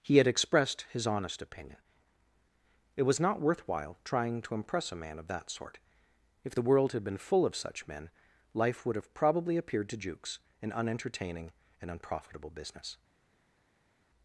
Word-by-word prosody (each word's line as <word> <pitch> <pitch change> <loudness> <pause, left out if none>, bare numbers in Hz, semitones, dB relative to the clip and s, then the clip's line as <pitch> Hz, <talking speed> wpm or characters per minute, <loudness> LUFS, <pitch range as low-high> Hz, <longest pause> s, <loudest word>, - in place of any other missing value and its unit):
He 145 - +6
had 135 -2 +11
expressed 135 +3 +4
his 120 -2 -2
honest 100 -8 -1
opinion. - - -14 1.2
It 140 - +4
was 140 +2 +4
not 195 +5 +3
worthwhile 90 - -1
trying 120 -2 0
to 115 - -5
impress 110 +8 -2
a - - -8
man 80 -2 -10
of 80 - -15
that - - -6
sort. - - -9 0.6
If - - -8
the 125 - +2
world 135 +1 +6
had 115 -4 -2
been 100 -2 -4
full 190 - +4
of - - -1
such - - -6
men, 75 +3 -11 0.4
life 115 +1 +1
would 120 -2 0
have 105 - -7
probably 170 +2 +3
appeared 105 -10 -2
to 115 - -6
Jukes 95 -3 -7 0.2
an 110 0 -4
unentertaining 105 -7 -4 0.3
and 85 - -9
unprofitable 85 - -9
business. - - -10
115 Hz, 165 wpm, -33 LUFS, 95-135 Hz, 1.2 s, had